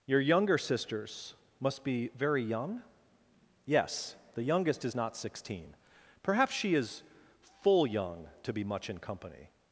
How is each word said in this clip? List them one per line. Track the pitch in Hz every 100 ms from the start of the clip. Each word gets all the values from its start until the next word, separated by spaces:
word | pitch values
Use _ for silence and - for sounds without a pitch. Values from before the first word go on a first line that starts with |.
Your | - 135
younger | 139 170 208 156
sisters | - 123 - 107 107 - - - _ _
must | 135 139
be | 139 123 120 117
very | 143 143
young?' | 113 113 151 240 - _ _ _ _ _ _ _ -
"'Yes, | 143 - - - - -
the | -
youngest | 120 175 170 -
is | 123
not | 120 113 -
sixteen. | 110 - - 95 73 73 _ - - _
Perhaps | - 208 262
she | - 208
is | 156 113 - - - - _
full | - _ 196 190 139
young | 104 92 85 80 -
to | -
be | 104
much | 101 101 -
in | 92
company. | - 98 92 64 - _ _